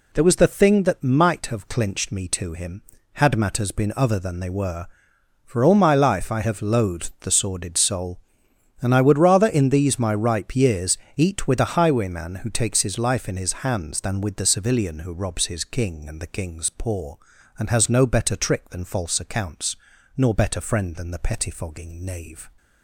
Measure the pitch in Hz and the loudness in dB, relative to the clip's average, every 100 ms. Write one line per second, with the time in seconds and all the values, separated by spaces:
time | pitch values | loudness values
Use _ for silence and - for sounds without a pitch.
0 | _ - 170 - 175 - 202 208 185 - | _ 2 2 6 4 6 6 6 2 0
1 | 131 135 175 156 - 113 - - 104 95 | 2 4 4 2 -6 -8 -4 -2 -2 -2
2 | - 98 92 - 87 82 87 92 - _ | -6 -6 -6 -6 -6 -8 -10 -12 -18 _
3 | _ - 147 110 101 - 101 - 104 - | _ 2 2 4 0 0 -4 -2 -2 0
4 | 131 104 92 87 90 98 95 85 90 _ | 0 0 -4 -6 -6 -4 -4 -6 -12 _
5 | _ _ _ _ _ 120 139 208 175 139 | _ _ _ _ _ 2 4 6 6 6
6 | 139 98 - 110 110 107 104 120 107 85 | 4 2 -2 -2 -2 -2 0 2 2 -2
7 | - - - - 101 92 90 82 - 92 | -10 -10 -2 -2 -2 -6 -6 -2 0 0
8 | 90 90 _ _ _ _ _ - 120 127 | -6 -10 _ _ _ _ _ -4 2 6
9 | 131 147 180 190 220 156 135 143 143 123 | 6 8 8 6 4 4 4 4 2 0
10 | 113 107 117 110 - 127 131 95 90 - | 0 0 0 0 -2 2 2 2 -2 -6
11 | - - 175 196 - 127 120 - 165 123 | -6 0 0 0 -2 0 0 2 2 2
12 | 95 87 82 95 107 - 113 - 107 92 | -2 -6 -10 -8 -4 -2 0 -2 -4 -2
13 | 120 127 - 95 92 - 135 113 76 - | -2 -2 -4 -6 -6 -4 -4 -4 -4 -6
14 | 98 95 104 98 95 - 104 123 95 78 | -4 -2 -4 -2 -2 0 0 0 -2 -6
15 | 90 82 95 85 - 85 - - 107 78 | -10 -6 -6 -4 -6 -6 -6 -4 -4 -6
16 | 76 78 82 - 90 82 80 - 120 101 | -14 -12 -10 -8 -8 -8 -10 -6 -4 -4
17 | 73 - _ _ _ - 110 117 - 120 | -8 -14 _ _ _ -8 -2 0 2 4
18 | 131 120 - 101 - 147 - 90 87 101 | 4 2 0 -2 -2 -2 -4 -12 -6 -6
19 | 85 - 85 120 92 - - - _ _ | -4 -6 -4 -6 -6 -6 -8 -8 _ _
20 | _ - 131 104 104 107 - 113 92 82 | _ 0 2 4 0 -2 -2 -4 -4 -8
21 | 85 87 - - - - 85 78 82 85 | -10 -4 -2 -2 -6 -8 -12 -12 -14 -10
22 | 92 90 78 76 - _ _ _ | -10 -10 -14 -18 -20 _ _ _